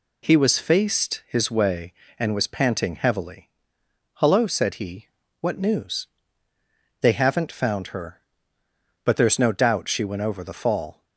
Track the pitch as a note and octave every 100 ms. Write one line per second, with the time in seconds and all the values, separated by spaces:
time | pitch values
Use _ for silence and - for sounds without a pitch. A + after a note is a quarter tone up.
0 | _ _ - D#3+ C3+ - - F3 G#3 -
1 | - - _ B2 - A2 G2+ F2 E2+ _
2 | - _ A2 G#2 - - C3 A2+ F#2+ F2
3 | B2+ G2+ E2+ F2 _ _ _ _ _ _
4 | _ _ D3+ G3 A3+ - G#2 - F#2 F2+
5 | _ _ _ _ E3+ F#3+ F#3+ G3 G2 -
6 | - _ _ _ _ _ _ _ _ _
7 | B2 A2 C3 E3+ E3 - A#2+ G#2 F#2 F#2+
8 | E2 _ _ _ _ _ _ _ _ _
9 | - A#2 A#2 - A#2+ G2+ B2 G#2 - -
10 | G2+ G2+ G#2+ F#2+ F2+ - B2 G2+ D#2+ _
11 | _